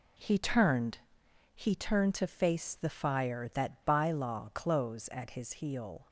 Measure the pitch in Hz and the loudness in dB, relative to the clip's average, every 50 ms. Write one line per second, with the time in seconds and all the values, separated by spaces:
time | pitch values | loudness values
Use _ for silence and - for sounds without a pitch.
0 | _ _ _ - - - 208 190 - - - 240 214 165 131 120 117 117 - - | _ _ _ -16 0 0 0 2 2 2 4 6 6 6 4 2 0 -2 -4 -8
1 | - _ _ _ _ _ _ _ _ _ _ - - 220 190 - - - 214 202 | -20 _ _ _ _ _ _ _ _ _ _ -4 -2 -2 0 0 0 0 2 4
2 | 196 196 190 - 196 170 - - 190 175 170 165 - - - - - 151 - - | 4 2 2 0 -2 -4 0 0 2 2 2 0 -4 -8 -8 -4 -4 -4 -4 -2
3 | - 147 135 135 131 123 120 120 120 123 - 139 135 127 131 _ _ - 147 147 | -2 0 0 0 0 -2 -2 -4 -6 -4 -2 -2 -2 -2 -4 _ _ 2 4 4
4 | 151 165 165 147 131 120 117 107 113 107 _ - - 170 165 143 123 113 113 151 | 4 2 0 0 -2 -2 -4 -6 -8 -8 _ -4 0 2 2 2 2 0 -4 -8
5 | - - - 127 120 - - 127 120 - - - 160 147 135 127 113 98 82 - | -10 -10 -10 -10 -10 -8 -10 -10 -10 -10 -10 -8 -6 -6 -4 -6 -6 -8 -10 -12
6 | - _ | -14 _